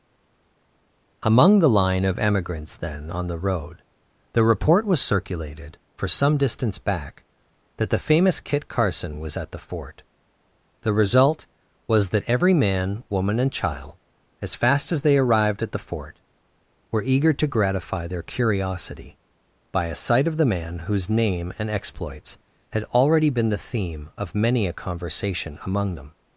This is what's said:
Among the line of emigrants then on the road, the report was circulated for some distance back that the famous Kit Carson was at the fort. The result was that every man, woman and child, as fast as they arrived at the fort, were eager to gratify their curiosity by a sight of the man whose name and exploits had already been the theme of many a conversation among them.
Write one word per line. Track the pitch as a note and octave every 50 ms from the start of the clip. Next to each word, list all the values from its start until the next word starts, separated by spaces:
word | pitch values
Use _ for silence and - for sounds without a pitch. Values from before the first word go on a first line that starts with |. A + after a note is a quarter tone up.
| _ _ _ _ _ _ _ _ _ _ _ _ _ _ _ _ _ _ _ _ _ _ _ _
Among | - A2+ A2 A#2+ C#3 F#3+ G#3+ G3+
the | E3+ C#3
line | A2 G2+ F#2+ F#2 F#2 F#2 F#2+
of | F#2+ F#2
emigrants | A#2 A#2 G#2+ G#2 G2 F2 - E2+ D#2+ D#2 - -
then | - - D#2+ D2+ D2+ D2+ D#2+
on | F#2+ F2 F2+
the | F2 E2+ E2
road, | F2+ G2 F#2 E2+ D2+ - E2 - _ _ _ _ _ _ _ _ _ _
the | - A#2 A2+
report | A2+ A2 - - D#3 E3 G3+ A#3
was | G#3 F#3+ C#3+
circulated | - - G#2 F#2+ - - F#2 E2 D#2+ D2 D2+ D2+ C#2 D2+ - _ _ _ _
for | - G2+
some | F2+ - - C#3 D3 D3+
distance | C#3 C#3 B2+ - - B2+ A2 - -
back | _ G#2 F#2+ D#2+ C#2+ C#2 - - _ _ _ _ _ _ _ _ _ _ _
that | - C#3+ -
the | B2 G#2+
famous | - - D3+ E3 F#3 F#3+ E3 -
Kit | - - - C#3+ - _
Carson | - - A2+ G2 - - - E2 D2+ D2+
was | D#2+ D#2 -
at | - D#2+ -
the | - D#2+
fort. | - _ F2+ E2 - - - - _ _ _ _ _ _ _ _ _ _ _ _ _ _ _ _ -
The | A2+ G#2
result | G#2 G#2+ G2 - B2+ C3 C#3+ D#3+ - - _ _ _ _ _ _ _ _ -
was | A2+ G#2+ G2+ F#2+
that | - G#2 - -
every | A#2+ B2 E3+ F#3 F#3+
man, | D#3+ A2+ G2 F#2+ F#2 F#2 F#2+ G2+ A2 - _
woman | G2+ F#2+ F#2+ G2 G#2+ A#2
and | B2+ C3+
child, | - - - E2+ D2 C2+ C2+ C#2 - _ _ _ _ _ _ _ _ _
as | G#2 - -
fast | - - B2 D3 D3 - - F3
as | D3
they | - D3+ C#3+
arrived | C#3 C3 B2 A2+ A2 G#2+ G#2+ G#2 -
at | A2+ G#2+ -
the | G#2 -
fort, | - - D2+ C#2+ D2 - _ _ _ _ _ _ _ _ _ _ _ _ _ _ _
were | - A2 G2+
eager | B2+ C3 C3+ D3 D#3+ D3
to | - D#3 C#3+
gratify | - A2+ G2+ F#2+ F#2+ F#2+ - - - F2 E2+
their | E2+ F2+ F2
curiosity | - - - - B2 A2+ G#2 G2 F#2+ F#2+ F#2+ F#2 - - E2+ E2 E2 D2+ - _ _ _ _ _ _ _ _ _ _ _
by | - F#2+ E2+
a | E2 D#2
sight | - - - A#2+ B2 D3
of | E3 D#3
the | D#3 D#3
man | B2 G2 F2 D#2+ D#2+ F2 E2+
whose | D#2+ F#2 G#2 G2 F2+ F2+
name | G#2+ A2+ A2+ G#2+ F#2 F2 E2+ F2+ -
and | - G#2+
exploits | A2 G#2+ G2+ - - - - F2+ D2+ C#2 D2 _ - - _ _ _ _ _ _ _ -
had | A2 G#2+ - -
already | B2 C3+ D3 D#3+ D#3+ D#3 D3+
been | B2+ A#2+ A2+ A2
the | G#2+ G2+ -
theme | - - A#2 F#2+ E2+ D#2+ D2+ D2+ D#2+ _
of | - G#2 F#2 -
many | G#2 G#2+ A#2 B2 B2 G#2
a | F2+ E2
conversation | - - F#2+ F2+ F2 F2 E2 - - - G2+ F2+ - - - - - -
among | F#2+ F#2+ G2+ G2+ G2 F2
them. | C2+ C2+ D2 _ _ _ _ _